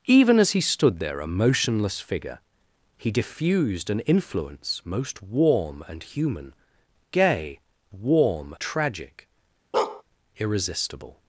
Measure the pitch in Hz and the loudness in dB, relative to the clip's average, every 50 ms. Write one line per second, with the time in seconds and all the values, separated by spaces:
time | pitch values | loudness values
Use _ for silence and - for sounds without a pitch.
0 | _ - 254 269 262 226 233 220 202 - - 190 165 - - - - 127 92 85 | _ 8 8 8 8 8 6 6 6 4 2 0 0 0 0 4 4 4 4 2
1 | 82 76 71 71 76 80 87 95 110 123 131 - - 127 113 107 104 98 - - | -6 -6 -4 -6 -4 -2 0 4 4 4 4 2 0 0 0 0 0 -2 -4 -8
2 | - - 98 85 - - 64 - _ _ _ _ _ _ _ _ _ _ _ _ | -8 -6 -6 -6 -6 -10 -14 -14 _ _ _ _ _ _ _ _ _ _ _ _
3 | - 120 104 123 107 - - - 156 170 190 190 151 110 95 85 - 104 101 107 | -6 -2 0 0 -2 -2 -6 -4 -2 0 2 2 0 0 -2 -4 -4 -4 -4 -2
4 | - - 165 196 - - - 92 76 71 71 - - - - - _ 85 90 110 | 2 2 2 2 2 -2 -6 -6 -6 -6 -12 -14 -10 -10 -10 -8 _ -6 -6 -6
5 | 135 - - - 101 95 107 135 160 160 135 104 82 73 69 71 78 - 82 80 | -6 -8 -12 -16 -14 -6 -2 2 4 4 4 2 0 -6 -10 -14 -14 -14 -14 -14
6 | - - - 139 156 147 107 76 67 69 - _ _ _ _ _ _ _ _ _ | -14 -12 -6 -4 -4 -4 -4 -6 -10 -16 -20 _ _ _ _ _ _ _ _ _
7 | _ _ - 180 190 180 135 85 78 73 69 _ _ _ _ _ _ _ - 92 | _ _ 0 2 2 2 2 -2 -4 -10 -14 _ _ _ _ _ _ _ -18 -8
8 | 104 123 160 160 139 113 85 76 71 71 76 - - - - 156 151 143 101 - | 0 2 4 4 4 2 0 -4 -8 -12 -12 -10 -10 -6 -4 -4 -4 -4 -4 -8
9 | 69 - _ - _ _ _ _ _ _ _ _ _ _ - - 415 - - - | -14 -16 _ -20 _ _ _ _ _ _ _ _ _ _ -2 -2 -2 -2 -6 -16
10 | _ _ _ _ _ _ _ - 107 107 107 101 90 - - - - - - 65 | _ _ _ _ _ _ _ -6 -4 -2 -2 -2 -4 -4 -6 -6 -6 -6 -8 -12
11 | - 60 - _ _ | -14 -18 -20 _ _